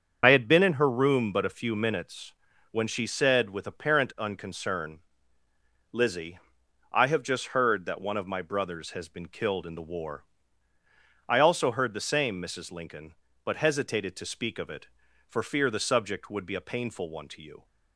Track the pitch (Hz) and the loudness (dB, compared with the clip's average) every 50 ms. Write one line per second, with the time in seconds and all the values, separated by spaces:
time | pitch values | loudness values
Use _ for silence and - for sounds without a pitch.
0 | _ _ _ _ - 123 139 135 117 107 156 170 196 190 147 123 147 139 117 123 | _ _ _ _ 8 8 8 8 6 6 6 6 6 4 4 4 2 2 4 4
1 | 135 143 139 127 117 104 90 101 92 92 - - - 117 110 104 110 113 107 90 | 4 4 4 4 2 2 0 0 0 0 -4 -4 -4 -4 -2 0 0 0 0 -2
2 | 82 - - - - - _ _ _ _ _ _ _ _ - 110 110 107 - - | -6 -8 -14 -16 -16 -18 _ _ _ _ _ _ _ _ -2 -2 -2 -2 -2 -4
3 | 117 104 - - 147 135 131 123 113 101 98 98 - 107 - _ - 151 151 147 | -4 -4 -2 2 4 4 6 4 2 0 -4 -8 -8 -8 -12 _ 0 2 2 2
4 | 131 104 - - 110 107 101 - - 98 87 - - 104 95 87 80 78 78 80 | 2 0 -2 -6 -6 -6 -6 -6 -10 -12 -10 -6 -4 -2 -2 -2 -4 -8 -12 -16
5 | _ _ _ _ _ _ _ _ _ _ _ _ _ _ _ _ _ _ - 113 | _ _ _ _ _ _ _ _ _ _ _ _ _ _ _ _ _ _ 0 2
6 | 120 113 87 87 82 82 87 92 _ _ _ _ _ _ _ _ _ _ - 113 | 2 2 2 -4 -10 -10 -14 -18 _ _ _ _ _ _ _ _ _ _ 4 4
7 | 123 135 156 151 131 - 131 123 - - - 131 123 117 107 98 87 - 87 - | 4 4 4 -2 0 -2 -2 -2 -4 -2 0 2 2 4 2 0 -2 -6 -6 -4
8 | 90 101 104 107 92 92 95 92 90 80 101 101 98 87 85 80 78 - - 92 | -4 -4 -4 -4 -4 -4 -6 -6 -6 -2 -2 -2 -2 -2 -6 -10 -10 -10 -10 -10
9 | 85 - _ 90 87 82 - - 120 104 98 90 80 85 82 82 82 78 87 85 | -10 -10 _ -14 -14 -12 -8 -2 -2 0 0 -2 -4 -8 -10 -10 -10 -8 -8 -8
10 | 80 76 73 73 _ _ _ _ _ _ _ _ _ _ _ _ _ _ _ _ | -6 -8 -10 -12 _ _ _ _ _ _ _ _ _ _ _ _ _ _ _ _
11 | _ _ _ _ _ - 120 127 147 165 175 - - 135 107 127 131 117 101 104 | _ _ _ _ _ 0 4 6 6 6 6 4 0 0 2 0 -2 -2 -2 -6
12 | - - 151 147 143 123 98 90 87 85 - 90 80 - 90 85 82 76 - 76 | -4 -2 0 0 0 0 -2 -4 -6 -8 -10 -12 -12 -12 -10 -12 -12 -12 -12 -14
13 | 78 80 - _ _ _ _ _ _ 110 101 - 151 156 147 143 120 - 113 107 | -16 -16 -20 _ _ _ _ _ _ -6 -2 2 2 2 2 0 -4 -2 -2 -4
14 | 98 92 - - - - - _ 123 113 107 - 82 76 78 71 - _ _ _ | -4 -4 -8 -8 -10 -10 -8 _ -6 -6 -6 -6 -8 -8 -10 -14 -14 _ _ _
15 | _ _ _ _ _ _ - 120 - - - 147 143 135 107 101 - - 135 120 | _ _ _ _ _ _ -4 -4 -4 -2 0 0 0 0 0 -2 0 2 2 2
16 | 104 95 101 90 - - 104 101 92 90 95 90 - - - 123 123 117 - - | 2 0 -8 -8 -8 -8 -8 -8 -6 -4 -8 -8 -6 -6 -6 -6 -6 -6 -6 -8
17 | 92 80 80 78 76 71 - - 78 76 71 - _ _ _ _ _ _ _ | -8 -8 -8 -12 -12 -14 -18 -18 -18 -18 -18 -20 _ _ _ _ _ _ _